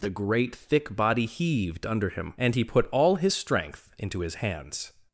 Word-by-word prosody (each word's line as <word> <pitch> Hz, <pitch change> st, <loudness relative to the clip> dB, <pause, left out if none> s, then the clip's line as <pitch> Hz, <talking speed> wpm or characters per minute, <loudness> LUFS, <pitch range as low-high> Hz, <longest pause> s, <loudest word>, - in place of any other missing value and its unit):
The 100 Hz, -, -2 dB
great 110 Hz, +5 st, 0 dB
thick 150 Hz, -8 st, 0 dB
body 115 Hz, +3 st, +3 dB
heaved 115 Hz, -, -2 dB
under 110 Hz, -3 st, -1 dB
him, -, -, -8 dB
and 125 Hz, -1 st, +2 dB
he 120 Hz, -2 st, +2 dB
put 115 Hz, -, +3 dB
all 160 Hz, +9 st, +6 dB
his 195 Hz, +1 st, +2 dB
strength -, -, -2 dB
into 95 Hz, -2 st, -6 dB
his 85 Hz, -2 st, -4 dB
hands. -, -, -5 dB
115 Hz, 185 wpm, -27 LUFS, 100-130 Hz, -, all